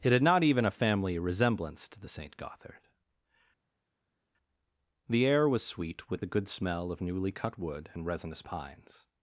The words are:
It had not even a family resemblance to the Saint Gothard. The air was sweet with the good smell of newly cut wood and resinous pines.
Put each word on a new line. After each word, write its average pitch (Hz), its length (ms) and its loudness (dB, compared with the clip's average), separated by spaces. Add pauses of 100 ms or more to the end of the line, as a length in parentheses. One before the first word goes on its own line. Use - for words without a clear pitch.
It 127 80 6
had 127 120 6
not 170 200 6
even 131 220 4
a 107 60 4
family 98 480 2
resemblance 90 680 0
to - 100 -20
the 98 80 -14
Saint - 280 -10
Gothard. - 460 -14 (2250)
The 117 180 4
air 147 220 4
was 127 160 2
sweet - 460 -8
with 90 120 -4
the 98 80 -6
good 98 200 -2
smell 87 460 -4
of - 80 -8
newly 92 320 -2
cut - 260 -6
wood 78 360 -8
and 82 100 -10
resinous 82 380 -6
pines. - 680 -14 (160)